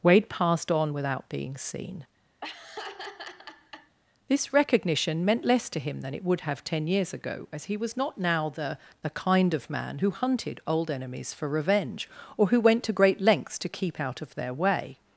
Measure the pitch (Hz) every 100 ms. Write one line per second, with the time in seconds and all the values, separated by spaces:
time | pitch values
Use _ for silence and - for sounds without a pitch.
0 | 175 185 185 - 175 170 - 160 156 143
1 | 139 131 - 143 139 139 - - - -
2 | - _ _ _ - - - - 403 403
3 | 392 392 359 - - - _ - _ _
4 | _ _ _ 277 - 277 294 233 180 151
5 | - 160 185 233 240 247 - 160 135 139
6 | 135 135 180 175 156 139 - 160 156 196
7 | 180 - - - - 151 - 202 226 -
8 | 277 - 180 165 156 151 147 156 - _
9 | 151 - 185 185 185 156 - 139 127 139
10 | 196 - 254 254 - - - 160 160 135
11 | 127 127 131 - 147 151 151 202 123 85
12 | - - - - 196 240 226 226 - 185
13 | 196 - 190 160 - - 170 - 180 -
14 | 135 - 151 - 127 131 190 165 - 135
15 | _